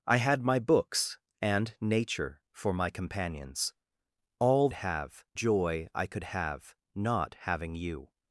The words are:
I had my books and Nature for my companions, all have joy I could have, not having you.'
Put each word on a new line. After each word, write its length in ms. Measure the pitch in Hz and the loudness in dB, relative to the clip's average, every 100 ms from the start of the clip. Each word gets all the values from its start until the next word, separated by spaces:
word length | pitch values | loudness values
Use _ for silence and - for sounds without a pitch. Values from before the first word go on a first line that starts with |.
I 120 | - 120 | 2 2
had 260 | 127 139 | 4 2
my 160 | 123 127 | 2 2
books 600 | 117 156 - - - - _ _ | 4 4 4 -4 -4 -8 _ _
and 340 | 107 101 110 - | 0 2 0 -4
Nature 640 | 107 110 117 - 69 71 _ | 0 0 0 -4 -6 -8 _
for 220 | - 104 | -4 -2
my 160 | 90 90 | 0 -2
companions, 840 | - 90 101 87 78 67 69 - _ _ _ _ _ _ _ | -4 -6 -4 -4 -6 -10 -6 -6 _ _ _ _ _ _ _
all 300 | 123 135 143 | 4 6 4
have 520 | - 95 80 69 - _ | 0 -4 -4 -6 -14 _
joy 560 | - 113 104 85 82 85 | -2 2 4 2 -2 -4
I 120 | - 92 | -6 -4
could 180 | 107 | -6
have, 520 | 85 95 80 69 - _ _ | -6 -4 -4 -6 -12 _ _
not 400 | 101 107 113 73 - | -4 0 0 -2 -6
having 340 | - 82 82 | -4 -2 -4
you.' 380 | 82 85 76 67 _ _ | -6 -6 -6 -12 _ _